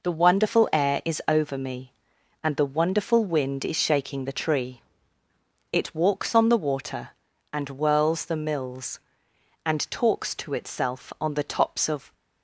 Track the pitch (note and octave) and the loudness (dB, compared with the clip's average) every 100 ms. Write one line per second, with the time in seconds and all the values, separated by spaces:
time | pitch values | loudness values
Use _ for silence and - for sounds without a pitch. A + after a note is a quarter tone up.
0 | F3+ D#3+ F3 F#3+ G#3 A3+ A3 D#3 C#3+ C#3+ | -4 4 4 6 4 4 4 2 2 0
1 | - D#3 - D#3 D3+ C3+ C3 B2+ C3 _ | -2 -4 2 2 2 -4 -6 -8 -10 _
2 | _ _ _ _ D#3+ C#3+ C#3+ C#3+ E3+ F#3+ | _ _ _ _ -2 0 0 2 2 0
3 | - A#3 G3+ E3 C3+ C#3 - D#3 - D3 | 2 2 4 0 0 -2 -4 -2 0 0
4 | - C#3 C3 - - D3 B2+ B2+ _ _ | 0 -6 -6 -4 0 0 -2 -12 _ _
5 | _ _ _ _ _ _ _ - - D#3 | _ _ _ _ _ _ _ -4 -2 0
6 | F3+ G3 - A3+ A3+ A#3 D3+ C3+ - B2+ | 0 0 2 2 4 2 0 -4 -4 -10
7 | C3+ _ _ _ _ D3 C#3+ C3+ D3+ D3+ | -10 _ _ _ _ -8 -6 -2 2 4
8 | D#3 E3 - D#3+ D3+ D3 B2+ C3 - - | 2 0 -4 -4 -2 -2 -4 -8 -12 -14
9 | _ _ _ _ _ _ D#3+ D#3 - - | _ _ _ _ _ _ -2 0 -2 0
10 | A#3 - - - - C3+ - - B2+ B2+ | 0 0 -6 -10 -6 -6 -6 -4 -4 -4
11 | - - D#3 D3 C#3+ - - - - D3 | -12 -6 -4 -2 -4 0 0 0 -4 -4
12 | - _ _ _ | -8 _ _ _